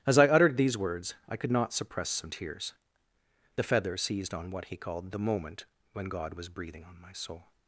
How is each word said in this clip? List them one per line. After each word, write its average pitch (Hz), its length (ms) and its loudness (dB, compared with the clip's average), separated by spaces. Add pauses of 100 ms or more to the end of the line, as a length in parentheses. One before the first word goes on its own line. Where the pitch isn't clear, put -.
As 127 100 6
I 143 100 10
uttered 156 300 6
these 131 200 4
words, 87 360 -4 (160)
I 113 80 -4
could 120 140 -2
not 120 220 2
suppress - 360 -4
some - 220 -4
tears. - 440 -8 (840)
The 123 80 0
feather 92 320 0
seized 98 360 -4
on 87 180 -6
what 95 160 -6
he 90 100 -10
called 90 340 -8
the 101 80 -6
moment 101 460 -2 (280)
when 98 140 -6
God 85 280 -6
was 87 120 -10
breathing 82 380 -12
on 87 160 -20
my 92 100 -20
soul. 87 380 -12 (200)